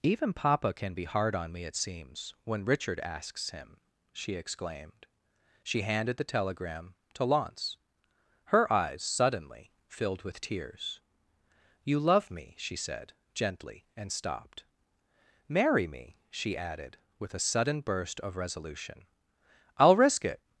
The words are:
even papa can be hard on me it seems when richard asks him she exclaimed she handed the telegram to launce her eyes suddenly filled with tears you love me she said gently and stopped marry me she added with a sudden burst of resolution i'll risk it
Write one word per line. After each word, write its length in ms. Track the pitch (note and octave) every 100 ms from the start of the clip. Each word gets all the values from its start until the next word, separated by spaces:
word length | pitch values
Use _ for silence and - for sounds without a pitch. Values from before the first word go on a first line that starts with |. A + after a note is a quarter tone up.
even 300 | C#3+ G#3+ C4
papa 400 | - D3 D3 G#2
can 220 | - G2
be 100 | F2+
hard 300 | E2 G#2 A2
on 160 | G2+ E2
me 120 | F2
it 120 | E2+
seems 580 | - - F2 C2+ - - -
when 220 | - G#2+
richard 340 | G2+ C#3+ - E2+
asks 500 | E2+ D#2 - - -
him 280 | D2+ A#1 - _ _ _
she 220 | - -
exclaimed 720 | F#2 - - F2 D2+ D#2 _ - _ _ _ _ _
she 180 | - A#2
handed 360 | G2 G#2+ A2 B2
the 60 |
telegram 720 | C#3+ A#2 F#2+ F2+ F2 D#2+ F2 - _
to 100 | -
launce 540 | B2+ D3 G2+ - - - _ _ _ _ _ _
her 260 | - G#3 A#3
eyes 300 | G#2 - C#2
suddenly 680 | - - C3 G2+ C#2+ A1+ - _ _
filled 360 | - G#2+ F#2+
with 180 | F#2+ -
tears 600 | - G2 C2+ - - - _ _ _ _ _ _ _ _
you 160 | - D3
love 320 | D3+ G3 -
me 240 | E2+ - -
she 180 | -
said 380 | F2+ - C2 - _ _
gently 500 | - G#2 F#2 - G#2 _
and 160 | - G2
stopped 520 | - G2 B1+ - - _ _ _ _ _ _ _ _ -
marry 400 | D#3+ C#4+ G3+ E2+
me 300 | B1+ A#1+ - _
she 260 | - A2 F#2
added 400 | F2 D#2+ C#2 - _ _
with 160 | G2+
a 120 | F2+ -
sudden 340 | A#2 A#2+ D3
burst 380 | C#3 F#2+ F2 -
of 160 | G2+ F2+
resolution 680 | F2+ - D#2 D2+ - - - _ _ _ _ _ _ -
i'll 180 | D3
risk 300 | G3 C4+ -
it 160 | F#2+ - _ _